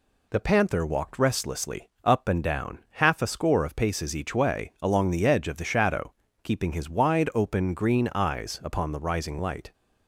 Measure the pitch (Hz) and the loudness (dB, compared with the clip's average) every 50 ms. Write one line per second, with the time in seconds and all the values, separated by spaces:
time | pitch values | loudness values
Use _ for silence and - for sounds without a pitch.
0 | _ _ _ _ _ _ - 104 _ - 202 208 208 - - 87 82 78 76 69 | _ _ _ _ _ _ -4 -2 _ 4 4 4 4 4 2 0 0 0 0 -2
1 | 76 - - - 131 131 123 - - 69 65 - - - 64 - - _ _ _ | -2 -4 0 2 2 2 2 0 -4 -6 -6 -6 -6 -8 -8 -10 -12 _ _ _
2 | - 104 127 - _ - 90 85 80 82 76 67 - - - - _ _ _ - | 2 2 2 4 _ 0 0 0 0 0 -2 -2 -4 -8 -10 -14 _ _ _ 2
3 | 156 156 160 - 127 - - - - 165 143 98 76 78 - - 117 107 95 - | 2 2 2 2 -4 -4 -4 -2 0 2 2 2 2 0 -2 0 0 0 0 -2
4 | 85 71 76 76 73 - - 113 139 131 65 53 - - _ _ - 95 101 98 | -6 -6 -6 -6 -6 -4 -2 0 0 0 0 -4 -6 -10 _ _ 0 2 2 4
5 | 98 92 87 85 95 131 147 101 76 85 73 - 85 - - 117 107 95 73 - | 4 2 2 2 2 2 2 2 0 -4 -6 -6 -6 -2 0 2 2 2 0 -2
6 | - - _ _ _ _ _ _ _ - 110 - 95 87 76 85 76 78 82 95 | -6 -8 _ _ _ _ _ _ _ -4 -2 0 0 -2 -2 -4 -6 -4 0 2
7 | 127 151 160 165 160 - - 117 104 - - 98 92 92 90 - 107 113 120 123 | 2 4 4 2 0 2 2 0 0 2 0 0 0 0 -2 0 0 2 2 2
8 | 123 110 - 101 98 82 69 62 53 - - - - 82 - 92 85 78 73 73 | 2 0 0 0 0 0 -2 -4 -6 -8 -10 -8 -8 -6 -4 -2 -2 -2 -4 -4
9 | 73 85 85 82 78 78 73 76 90 92 78 - - - _ _ _ _ _ _ | -2 -2 -2 -2 -4 -4 -6 -4 -4 -4 -6 -8 -12 -16 _ _ _ _ _ _
10 | _ | _